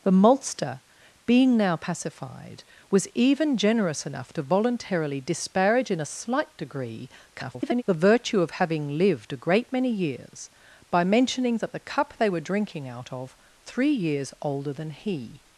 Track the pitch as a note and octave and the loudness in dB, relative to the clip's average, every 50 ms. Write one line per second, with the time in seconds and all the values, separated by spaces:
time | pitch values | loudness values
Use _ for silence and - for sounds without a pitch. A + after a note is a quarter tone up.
0 | _ G3 F#3 F#3+ G3 A3+ C4+ C#4 - - - - - C#3 B2 C3 _ _ _ _ | _ 6 6 8 8 8 6 4 0 -10 -8 -8 -8 -8 -8 -14 _ _ _ _
1 | - - _ _ _ - A#3+ B3 C4+ C4 A#3+ A3 G#3 F#3 E3 D#3 - - E3+ - | -20 -20 _ _ _ 4 4 6 6 6 4 4 4 2 0 -2 -4 -8 -8 -6
2 | - E3 - - C#3 B2+ B2 - - A#2 - - - _ - - - _ G3+ G3 | -8 -10 -10 -12 -14 -14 -14 -16 -18 -18 -18 -20 -20 _ -20 -20 -4 _ 2 2
3 | - - _ - A#3+ C4+ C#4+ C4+ D#4 D4+ C4+ G3 G3+ G#3 A3+ A#3 G3+ E3+ D3 - | 2 2 _ 2 4 4 4 2 2 0 0 2 2 2 2 2 0 -2 -2 -4
4 | - D#3 C#3 C3+ A#2+ - - E3+ C#3+ C3 F3+ G3 A3 A#3+ B3 A3+ - - G3 E3 | -8 -8 -10 -10 -12 -8 -8 -8 -2 0 0 2 2 0 -2 -4 -4 -4 -2 -2
5 | D#3 D3 C#3 C#3 C3+ - E3 - - - _ F#3+ F#3+ G3+ A3+ B3+ B3+ - G3+ E3 | -2 -2 -4 -6 -4 -4 -4 -4 -4 -4 _ 2 2 4 2 2 0 -2 -4 -4
6 | D3 - - - - A#3 B3 C#4+ D#4 - _ - E3 B2+ C3+ C#3 B2+ A#2 A2+ A2+ | -4 -8 -8 -12 -6 -4 -2 -2 -4 -6 _ -14 -12 -10 -8 -8 -8 -8 -10 -12
7 | B2 - - - - _ _ - - B2 - B2 - - A3+ B3 - - F#3 D#3 | -14 -16 -18 -20 -20 _ _ -12 -12 -12 -8 -8 -4 -2 -2 -2 0 0 0 4
8 | E3+ G3+ A3 B3 - - - G3 E3+ C#3+ - - F#3 D#3+ E3 D#3 D3 C#3+ C#3+ D3+ | 6 6 6 4 2 0 0 0 0 0 0 -2 -2 0 0 -4 -2 -4 0 2
9 | F#3+ G#3 E3 A#2 G#2+ _ D3 A#2+ - D#3+ F3+ A3+ B3 _ - B3+ B3+ B3+ A3+ G3+ | 2 2 2 0 -4 _ -12 -6 0 2 2 2 2 _ -4 -2 -2 -2 0 -2
10 | F#3 D3 B2 A#2+ - - - - - - _ _ - - - _ _ _ - F3 | -2 -4 -4 -8 -12 -18 -18 -18 -20 -20 _ _ -20 -20 -20 _ _ _ 2 2
11 | F3 F#3 G3+ A#3+ C4 A#3+ - B3+ B3+ A#3+ A#3 A3 - - - D#3+ _ - - - | 4 4 4 4 4 2 0 -2 0 0 0 -2 -4 -6 -8 -12 _ -4 -2 -2
12 | D4 - - - A#3 G#3 F3+ E3 D3 - F#3 G#3 G#3+ - - D#3+ C3+ C3 A#2+ A#2+ | -2 -2 0 0 0 0 0 -2 -4 -2 -2 -2 -2 -4 -6 -10 -10 -10 -12 -12
13 | A#2+ - C3 B2+ C3 C3 - _ _ _ _ _ _ - - A#3+ C4 D4 D4+ A#3+ | -12 -10 -10 -10 -10 -12 -14 _ _ _ _ _ _ -8 -2 0 0 2 2 0
14 | F3 D#3+ D3 C#3 C3+ - - _ - D3+ C#3 C#3 C#3 D3 C#3 C#3+ D#3 D#3 D3 - | 0 0 0 -2 -4 -6 -10 _ -6 -4 -4 -4 -4 -6 -8 -6 -10 -10 -12 -8
15 | - G#3+ F#3 C#3+ A#2 - - - _ _ _ | -6 -6 -6 -6 -8 -12 -16 -20 _ _ _